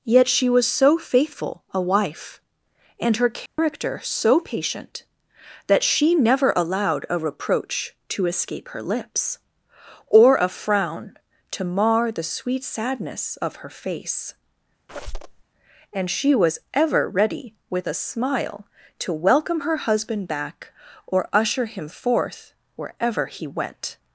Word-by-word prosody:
Yet 255 +1 +6
she 250 0 +4
was 245 -1 +5
so 270 +6 +5
faithful 300 -2 -1
a 190 - 0
wife, 185 -2 -1 0.6
and 230 -2 +2
her 245 0 +3
character 310 +6 -3
so - - +3
patient, 335 - -6 0.6
that - - +5
she 325 -6 +4
never 265 -1 +4
allowed 190 +3 0
a 175 - 0
reproach 155 -3 -3
to 190 - -1
escape 175 - -3
her - - -8
lips, - - -2 0.7
or 245 +5 +9
a 180 - +2
frown 205 +1 -2 0.3
to 190 - -4
mar 225 +6 +2
the 165 -7 -6
sweet 250 +10 -3
sadness 255 0 -4
of - - -4
her - - -13
face, - - -5 1.6
and 185 -2 -3
she 275 +10 +3
was 165 -7 +3 0.2
ever 305 +3 +3
ready 215 +3 -1
with 180 0 -3
a - - -3
smile 235 -5 -3 0.3
to 180 - -4
welcome 285 - +2
her 320 +2 -1
husband 215 -5 -2
back 145 -2 -7 0.3
or 185 -1 0
usher 225 +4 +2
him 190 -9 -9
forth 240 +8 -2 0.2
wherever 235 -1 -3
he - - -9
went. - - -6
225 Hz, 130 wpm, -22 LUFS, 190-265 Hz, 1.6 s, or